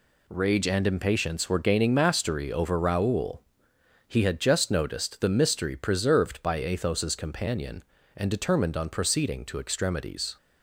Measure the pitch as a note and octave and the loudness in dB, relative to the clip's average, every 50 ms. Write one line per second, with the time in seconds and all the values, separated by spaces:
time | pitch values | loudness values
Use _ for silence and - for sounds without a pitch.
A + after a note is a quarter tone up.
0 | _ _ _ _ _ _ - F2 F#2+ G2+ G#2 G#2 F2+ F2 F#2 G2 G2 G2+ F#2+ F2+ | _ _ _ _ _ _ -2 0 2 4 4 2 2 2 2 2 2 2 0 2
1 | - G2+ G#2+ A2 - E2 E2 E2 - - F#2 F2+ D#2 G#2 G2+ G#2+ A2+ A#2 B2 C#3 | 0 0 0 0 0 -4 -4 -4 -2 0 0 2 4 4 4 4 4 4 4 4
2 | D#3 F3 E3 - - - D#2 D2 C#2+ C2+ A#1 D#2+ E2+ E2 F2+ E2+ E2+ F2 F2 F2 | 2 2 2 0 -2 -2 -2 -2 -2 -2 -2 -2 0 0 0 0 2 2 2 2
3 | G2 B2 B2 E2+ A#1+ G1+ - - _ _ _ _ _ _ _ _ _ _ _ _ | 2 2 2 0 -2 -4 -8 -12 _ _ _ _ _ _ _ _ _ _ _ _
4 | _ _ - A#2 G2+ G2 E2+ D#2+ - B2+ D3 E3+ - - G#2 E2+ D2+ C#2 - - | _ _ 0 2 2 2 0 2 4 4 4 4 2 2 2 2 2 0 -4 -6
5 | - - - - - G2 F#2+ A#2 D3 - - - F2 D2 C2 C2+ - - G2 F2+ | -6 -8 -4 -2 0 2 4 2 2 2 0 -2 -4 -6 -6 -4 -2 -2 -2 0
6 | G#2+ C3+ D#3+ B2+ F2 - - - - E2+ E2 D#2+ C2 E2 F#2 F2+ - E2+ E2 - | 2 2 4 4 2 0 -4 -4 -4 -2 -2 -2 -2 -2 -4 -2 -2 -2 -2 -2
7 | - D#2+ - - - D#2 D2+ - G2 A2+ B2 G2 C#2 B1+ A1 G2+ - _ _ _ | -2 -4 -4 -4 -6 -8 -6 -4 -4 -4 -4 -4 -6 -8 -10 -12 -16 _ _ _
8 | _ _ _ - G2+ G2 G#2+ G#2 - - F#3 D#3 G2+ E2 D#2 D#2+ D#2+ E2 - - | _ _ _ -4 -2 -2 -2 -2 2 2 2 4 2 2 0 -2 -4 -4 -4 -2
9 | F#2 - - D#3 D#3 B2 C#2 B1+ B1 - - C#2 C2+ - - - F#2+ F#2 F2+ C#2+ | 0 0 0 0 0 -2 -4 -8 -8 -8 -8 -8 -6 -6 -4 -2 -2 -2 -2 -2
10 | - G#1 G1+ G1+ - - - _ _ _ _ _ | -6 -8 -8 -8 -8 -8 -10 _ _ _ _ _